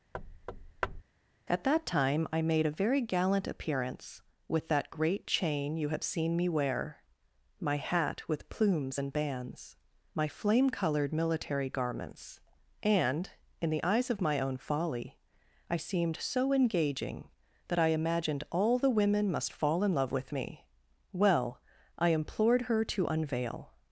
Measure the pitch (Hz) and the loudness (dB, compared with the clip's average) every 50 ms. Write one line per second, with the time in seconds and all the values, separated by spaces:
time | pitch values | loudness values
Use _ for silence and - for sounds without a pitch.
0 | _ _ _ - - - - - - - - - - - - - - - - - | _ _ _ -12 -12 -12 -18 -16 -16 -16 -16 -14 -18 -20 -6 -6 -6 -6 -6 -12
1 | - _ _ _ _ _ _ _ _ - 175 180 - 262 302 320 - - - 156 | -16 _ _ _ _ _ _ _ _ -2 -2 0 2 2 2 2 0 0 0 2
2 | 135 135 143 156 165 - - 160 160 165 160 160 156 151 156 - 190 226 262 285 | 2 2 2 0 0 0 0 0 2 2 4 4 4 2 0 0 0 2 2 0
3 | 240 220 185 180 185 190 196 196 - - - - - - 147 135 123 127 - - | 0 0 0 0 2 2 2 2 0 -2 -8 -6 -4 -2 -2 0 -2 -4 -6 -8
4 | - - - - _ _ _ _ _ - 160 160 - - 156 143 - - - 151 | -14 -18 -18 -18 _ _ _ _ _ -2 -2 -2 0 0 -2 -2 -2 -4 -4 -2
5 | 156 160 190 202 - - - - 190 160 147 143 143 143 156 165 151 147 156 - | 0 0 0 -2 -4 -4 -4 -2 0 0 0 -2 -2 -2 -2 -2 -2 -2 -2 -4
6 | - - - 165 160 165 170 170 175 180 165 151 143 135 123 123 139 151 147 - | -4 -4 -2 0 0 0 2 2 0 0 0 0 0 0 0 -2 -4 -6 -8 -16
7 | _ _ _ _ _ _ _ _ _ _ _ _ 175 147 147 143 - - 175 175 | _ _ _ _ _ _ _ _ _ _ _ _ -2 -2 -2 -2 -2 -2 0 0
8 | 156 - - - - - 156 - - _ - - 220 208 185 156 135 131 131 - | 0 0 -4 -6 -4 -4 -4 -4 -4 _ -2 0 2 2 2 2 0 -2 -4 -4
9 | 139 139 - 151 151 147 135 127 123 - - - - - - _ _ _ _ _ | -4 -2 -2 -2 -2 -2 -4 -4 -6 -8 -10 -14 -18 -20 -20 _ _ _ _ _
10 | _ _ _ 160 151 147 - - - 208 214 247 269 269 - - 202 160 151 151 | _ _ _ -2 -2 -2 -4 -2 0 2 4 4 4 2 2 2 0 2 2 2
11 | 143 143 156 156 165 165 165 156 - - 143 139 135 131 - 135 123 123 117 - | 0 0 0 0 0 0 0 -2 -2 -2 -2 -2 -2 -2 -2 -2 -2 -2 -2 -4
12 | - - - - - - - - - _ _ _ _ _ _ _ - 208 214 185 | -6 -8 -10 -14 -16 -18 -18 -20 -20 _ _ _ _ _ _ _ 2 2 4 4
13 | 135 123 139 156 190 - - _ _ _ _ _ - 160 156 151 - 170 202 240 | 4 2 0 -2 -4 -6 -12 _ _ _ _ _ -2 0 0 0 0 0 0 0
14 | 254 - 233 190 185 151 151 131 131 135 131 127 - - 147 151 170 170 131 120 | 0 -2 -2 0 0 0 2 0 0 -2 -2 -6 -4 -2 -2 0 0 -2 -2 -4
15 | 127 139 - _ _ _ _ _ _ _ _ _ _ _ 180 165 - - - 175 | -6 -8 -14 _ _ _ _ _ _ _ _ _ _ _ -4 -4 -2 -2 0 0
16 | 170 165 160 - - - - 254 262 269 277 269 262 226 - 170 156 143 139 - | 0 0 0 -4 -8 -4 -2 0 2 2 4 4 4 4 4 2 2 0 0 -4
17 | - 113 - - - - _ _ _ _ _ _ _ - 180 170 160 160 160 156 | -6 -6 -6 -8 -12 -16 _ _ _ _ _ _ _ -2 0 2 4 4 4 2
18 | 160 165 170 170 165 156 147 139 - _ - 175 202 226 247 247 269 269 233 214 | 2 0 0 0 0 -2 -4 -4 -4 _ -2 0 2 2 2 4 2 2 4 4
19 | 202 202 202 208 208 202 156 127 - - - - - 147 160 180 202 202 175 139 | 4 4 2 2 2 0 0 -2 -2 -6 -4 -2 0 0 2 2 2 2 2 2
20 | 135 - 139 131 131 - 147 139 120 - - - _ _ _ _ _ _ _ _ | 0 0 0 -4 -4 -2 -4 -4 -4 -6 -10 -14 _ _ _ _ _ _ _ _
21 | _ _ - 175 202 202 170 131 120 120 127 - _ _ _ - - _ _ - | _ _ -2 2 4 4 4 4 2 -2 -6 -10 _ _ _ -20 -20 _ _ 0
22 | 170 170 165 156 151 - - - 214 226 240 247 240 - 233 220 226 - - - | 2 2 2 2 0 -4 -2 0 2 4 4 2 2 0 0 0 0 0 0 0
23 | 170 - 156 160 156 143 123 123 123 117 - 117 131 - - _ _ _ | 0 0 0 0 0 0 -2 -2 -2 -4 -6 -8 -10 -16 -20 _ _ _